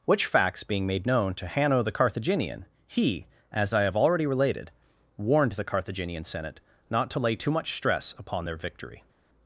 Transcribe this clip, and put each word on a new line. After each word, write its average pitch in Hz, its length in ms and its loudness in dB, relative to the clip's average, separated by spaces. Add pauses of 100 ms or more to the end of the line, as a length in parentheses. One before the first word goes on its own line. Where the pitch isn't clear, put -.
Which 202 200 4
facts - 380 2
being 98 240 0
made 95 200 0
known 113 300 2
to 92 120 -8
Hanno 139 360 2
the 107 80 0
Carthaginian, 113 760 0 (200)
he, 185 400 -2 (260)
as 107 220 0
I 104 80 4
have 98 140 2
already 156 300 4
related, 135 440 0 (460)
warned 127 360 2
the 101 120 -4
Carthaginian 90 600 -4
senate 78 360 -6 (300)
not 120 200 0
to 139 100 -4
lay 117 140 2
too 113 160 -2
much 156 240 -2
stress - 440 0
upon 90 280 -6
their 85 120 -4
victory. - 460 -10 (440)